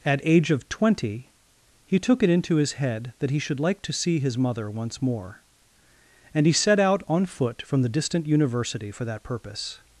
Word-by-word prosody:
At 140 -1 +2
age 160 0 +5
of 145 -7 0
twenty, 125 - 0 0.5
he 190 0 +2
took 250 +1 +2
it 200 - +6
into 170 0 +2
his 145 -3 +2
head 125 -3 -4
that 140 -2 -2
he 150 - 0
should 150 -1 -4
like 185 +6 0
to 155 - -6
see 170 0 +1
his 135 -4 -2
mother 120 -4 -2
once 115 +1 -8
more; 115 -8 -4 0.9
and 150 -1 +3
he 165 - +7
set 210 +6 +5
out 195 0 +3
on 165 +5 +2
foot 125 -10 -4
from 140 -2 0
the 125 - +1
distant 160 +5 -1
university 120 -7 0
for 105 +5 -8
that 110 -2 -8
purpose. 105 -4 -8
140 Hz, 200 wpm, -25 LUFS, 120-170 Hz, 0.9 s, he